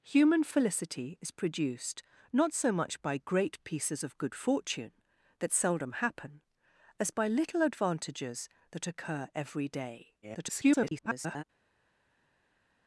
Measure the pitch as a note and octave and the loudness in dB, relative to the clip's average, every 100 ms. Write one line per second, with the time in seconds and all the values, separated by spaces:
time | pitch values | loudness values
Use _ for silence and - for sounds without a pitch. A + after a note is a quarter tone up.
0 | - C#4 D4+ E4 D4+ D4 A#3 - E3+ - | 4 6 8 6 4 2 2 0 -4 -6
1 | B2+ F3 - - F3 D#3+ C#3+ A#2+ - - | -8 -8 -14 -4 -4 0 -2 -2 -8 -10
2 | _ - - B3 E4 - C4 F3+ - - | _ -20 -2 2 2 2 2 2 -2 -4
3 | D3+ C#3 - F#3 G3+ - - D3+ - D3+ | -4 -4 0 0 0 -4 -8 -4 -4 -4
4 | C#3 _ C3 - - C#4 - - A2+ _ | -6 _ -6 -2 0 0 -2 -8 -8 _
5 | _ _ _ _ F3 - F#3 E3+ C3 - | _ _ _ _ 0 2 2 0 -2 -2
6 | A#3+ - C#3+ D3 _ _ _ _ - _ | -4 -4 -16 -16 _ _ _ _ -20 _
7 | G3+ - G#3+ A#3 D#4+ F4 D#4 - F#3+ D#3+ | -2 0 0 2 2 2 2 4 0 0
8 | - C#3+ C3 A#2+ - _ _ - F3+ - | -4 -6 -8 -8 -12 _ _ -8 -8 -8
9 | - D3+ C3 - C#3 D3+ C#3+ C#3+ B2 A#2 | -6 -6 -4 -6 -4 -4 -4 -4 -8 -10
10 | - _ G#2+ A2 - - C4+ C#4+ G#3 D3+ | -20 _ -12 -10 -6 2 4 6 2 -2
11 | G#3+ B3 - C#3+ D3+ _ _ _ _ _ | -4 -4 -4 -6 -10 _ _ _ _ _
12 | _ _ _ _ _ _ _ _ | _ _ _ _ _ _ _ _